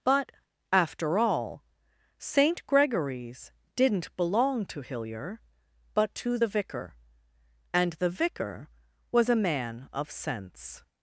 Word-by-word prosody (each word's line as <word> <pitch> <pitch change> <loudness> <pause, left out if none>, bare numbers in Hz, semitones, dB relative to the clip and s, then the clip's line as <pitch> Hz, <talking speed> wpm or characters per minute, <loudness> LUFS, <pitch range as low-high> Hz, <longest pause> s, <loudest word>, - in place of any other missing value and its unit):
But 270 +1 +3 0.4
after 170 -1 +3
all, 230 0 0 0.5
Saint 300 +4 +2
Gregory's 140 - +1 0.2
didn't 235 -9 +2
belong 220 +7 +2
to 145 - -8
Hillier 125 - -7 0.5
but 215 0 +2
to 245 0 -2
the 235 -1 +3
vicar, 205 - -4 0.8
and 180 -1 +3
the 175 +2 0
vicar 335 - -3 0.4
was 240 0 +4
a 240 - +6
man 135 - -1
of 145 +2 -5
sense. 95 -7 -7
190 Hz, 115 wpm, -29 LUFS, -, 0.8 s, a